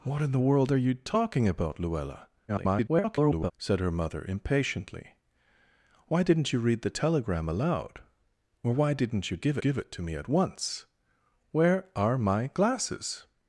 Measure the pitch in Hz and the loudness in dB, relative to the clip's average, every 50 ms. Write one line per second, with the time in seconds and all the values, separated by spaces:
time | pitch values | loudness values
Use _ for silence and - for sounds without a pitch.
0 | - 135 139 147 151 143 131 131 127 131 139 139 135 131 143 135 123 127 127 - | -4 -4 -4 -2 -2 0 2 2 4 4 6 4 4 4 2 2 2 2 0 -2
1 | _ - - 220 233 220 - 143 117 101 82 - 90 78 71 - 87 85 82 78 | _ -2 0 0 0 0 2 2 2 2 2 2 -2 -4 -2 -4 -4 -2 -2 -2
2 | 71 69 69 - - _ _ _ _ - 107 98 - 95 95 107 110 - 156 170 | -4 -6 -10 -14 -20 _ _ _ _ -6 -6 -2 0 0 2 2 0 2 0 0
3 | 202 220 - - 151 151 - 80 80 92 _ _ - - 101 90 92 90 82 85 | 0 0 0 2 2 2 2 0 -2 -4 _ _ -2 -2 0 2 2 0 0 0
4 | 82 80 - 78 - 95 95 101 _ - 139 143 131 - - - 98 - - 82 | -2 -4 -4 -8 -6 -6 -6 -6 _ -2 0 0 0 -2 -6 -8 -10 -10 -14 -16
5 | - - _ _ _ _ _ _ _ _ _ _ _ _ _ _ _ _ _ _ | -16 -18 _ _ _ _ _ _ _ _ _ _ _ _ _ _ _ _ _ _
6 | _ _ 160 175 185 175 165 160 143 - - 123 117 120 117 113 - 101 - - | _ _ 0 2 4 4 4 4 2 0 0 2 2 2 2 2 0 -4 -2 0
7 | - 156 165 147 110 - 90 82 80 80 80 95 135 175 160 90 - - - - | 0 2 0 0 0 0 -2 0 0 -2 0 0 0 0 0 -2 -4 -8 -14 -20
8 | - _ _ _ _ _ _ _ _ _ _ _ - 120 120 135 147 147 147 135 | -20 _ _ _ _ _ _ _ _ _ _ _ -2 0 2 2 2 0 2 0
9 | 127 113 117 104 - - - 82 - 143 147 123 - 139 139 117 - _ - - | -2 0 0 -4 -2 -4 -6 -2 -2 -2 -2 0 0 0 0 0 -6 _ -10 -8
10 | 87 82 80 73 73 - 135 180 190 104 - - - - - - - _ _ _ | -6 -6 -6 -6 -4 0 2 2 2 0 -4 -8 -8 -8 -8 -10 -14 _ _ _
11 | _ _ _ _ _ _ _ _ _ _ - 156 165 175 185 190 - - _ 101 | _ _ _ _ _ _ _ _ _ _ 0 2 4 4 2 0 -2 -6 _ 0
12 | 101 110 127 135 110 95 98 107 120 143 _ - 196 226 262 233 - - - - | 0 2 2 2 2 2 2 0 -2 -2 _ 0 2 2 2 -2 -4 -6 -6 -8
13 | - - - - - _ _ _ _ | -8 -10 -10 -12 -14 _ _ _ _